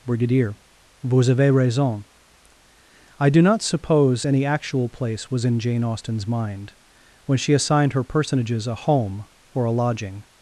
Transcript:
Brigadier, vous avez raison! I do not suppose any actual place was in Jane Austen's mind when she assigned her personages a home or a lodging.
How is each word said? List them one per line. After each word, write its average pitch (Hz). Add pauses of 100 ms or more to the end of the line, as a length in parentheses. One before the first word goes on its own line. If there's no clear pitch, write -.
Brigadier, 120 (480)
vous 127
avez 135
raison! 127 (1120)
I 143
do 156
not 208
suppose 143
any 139
actual 143
place 113
was 123
in 120
Jane 120
Austen's 110
mind 104 (520)
when 135
she -
assigned 147
her 131
personages 120
a 113
home 104 (280)
or 127
a 117
lodging. 110 (180)